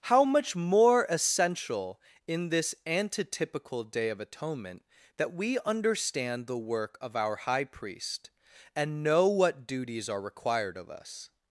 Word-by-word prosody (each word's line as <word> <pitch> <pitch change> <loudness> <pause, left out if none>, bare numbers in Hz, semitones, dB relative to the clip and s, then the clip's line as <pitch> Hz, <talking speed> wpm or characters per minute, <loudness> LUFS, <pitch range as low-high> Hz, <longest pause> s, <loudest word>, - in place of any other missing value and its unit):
How 255 +3 +8
much 285 -6 +2
more 215 +8 +7
essential 165 - +1 0.3
in 170 +1 -3
this 165 -1 +1
antitypical 160 - -3
day 115 +1 -1
of 110 -2 -6
atonement 105 - -9 0.3
that - - -1
we 220 +8 -1
understand 185 - -1
the 125 -1 -4
work 110 -2 -4
of 130 -3 -11
our 105 0 0
High 130 +5 -1
Priest, - - -8 0.4
and 150 0 -2
know 160 +5 +6
what 180 - +3
duties 120 -5 -5
are 100 - -3
required 115 +3 -3
of - - -13
us. - - -13
150 Hz, 140 wpm, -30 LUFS, 115-185 Hz, 0.4 s, How